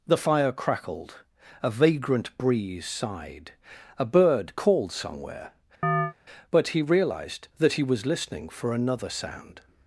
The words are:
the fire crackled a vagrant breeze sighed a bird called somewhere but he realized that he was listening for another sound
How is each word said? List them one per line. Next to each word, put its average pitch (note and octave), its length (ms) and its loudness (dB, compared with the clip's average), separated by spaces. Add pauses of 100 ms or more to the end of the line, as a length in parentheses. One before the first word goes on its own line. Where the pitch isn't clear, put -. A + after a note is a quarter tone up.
the D#3+ 100 4
fire D3 340 2
crackled E2+ 640 -6 (440)
a B2+ 80 0
vagrant C3 720 2
breeze G#2 500 0
sighed D#2+ 600 -8 (480)
a C3 60 0
bird B2+ 520 4
called D3+ 380 2
somewhere - 580 -10 (1000)
but E3 180 4
he D#3+ 120 0
realized D3 760 -2
that D#3 160 4
he D3 100 -2
was B2 220 0
listening - 420 -6
for - 240 -6
another A#2+ 380 -2
sound - 500 -12 (260)